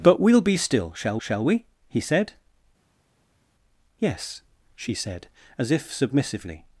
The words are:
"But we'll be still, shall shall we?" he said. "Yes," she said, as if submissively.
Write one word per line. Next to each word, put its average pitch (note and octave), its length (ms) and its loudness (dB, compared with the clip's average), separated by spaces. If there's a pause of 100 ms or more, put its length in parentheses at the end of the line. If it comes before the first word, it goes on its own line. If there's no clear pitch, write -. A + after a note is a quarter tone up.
"But F3+ 160 6
we'll A3+ 220 6
be F#3+ 160 0
still, F#2 380 -2
shall A2 240 -4
shall A2 240 -4
we?" G#3+ 220 0 (220)
he A#2+ 120 -2
said. F3+ 320 -2 (1700)
"Yes," - 420 -6 (320)
she - 200 -6
said, - 340 -10 (280)
as A#2+ 140 -2
if D#3 220 0
submissively. B2+ 720 -2 (140)